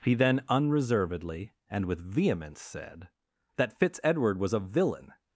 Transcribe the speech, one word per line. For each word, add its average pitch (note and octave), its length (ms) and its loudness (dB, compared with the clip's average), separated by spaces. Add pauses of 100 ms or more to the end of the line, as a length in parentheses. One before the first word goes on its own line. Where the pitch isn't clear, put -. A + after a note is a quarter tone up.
'He B2 120 4
then C3 340 4
unreservedly, A2 1040 0 (160)
and G2+ 160 -2
with F2 160 -2
vehemence F#2 600 -2
said, - 480 -14 (480)
that A#2+ 200 0
Fitz - 260 2
Edward B2+ 360 2
was F#2+ 140 0
a A2+ 60 0
villain! G2 540 -2 (220)